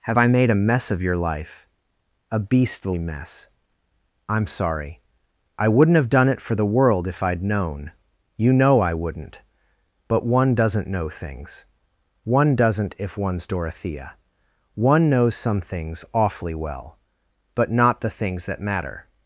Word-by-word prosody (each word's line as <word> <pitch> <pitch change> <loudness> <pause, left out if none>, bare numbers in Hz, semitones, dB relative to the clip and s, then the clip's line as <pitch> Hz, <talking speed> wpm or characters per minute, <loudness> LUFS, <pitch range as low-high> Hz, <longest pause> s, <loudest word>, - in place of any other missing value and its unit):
"Have 115 +1 -1
I 120 0 +6
made 125 0 +4
a 115 - +4
mess 115 +5 +2
of 95 -3 -2
your 90 -1 -1
life?' 80 -3 -6 0.6
"A 110 - -1
beastly 105 -4 0
mess." 80 -4 -6 0.8
"I'm 110 0 0
sorry. 80 -3 -3 0.6
I 105 - +1
wouldn't 155 +9 +6
have 135 -8 +1
done 130 -1 +5
it 135 - -1
for - - -5
the 105 -1 0
world 110 -5 +3
if 95 +1 -7
I'd 90 -2 -2
known. 85 -8 -4 0.4
You 120 +4 +3
know 130 -1 +6
I 85 -4 0
wouldn't. 80 -1 -8 0.7
"But 115 - 0
one 130 +2 +3
doesn't 110 -4 +1
know 90 -5 -5
things." 75 -4 -11 0.6
"One 135 +5 +3
doesn't 110 -4 +1
if 100 +1 -8
one's 95 -3 -3
Dorothea. 85 - -7 0.6
One 145 +8 +4
knows 120 -5 +3
some 105 -5 0
things 85 -2 -8
awfully 100 -7 -1
well; 80 -4 -10 0.6
but - - 0
not 120 +1 +3
the 110 - -3
things 90 -5 -4
that - - -7
matter." 100 -3 -5
105 Hz, 155 wpm, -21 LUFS, 85-120 Hz, 0.8 s, I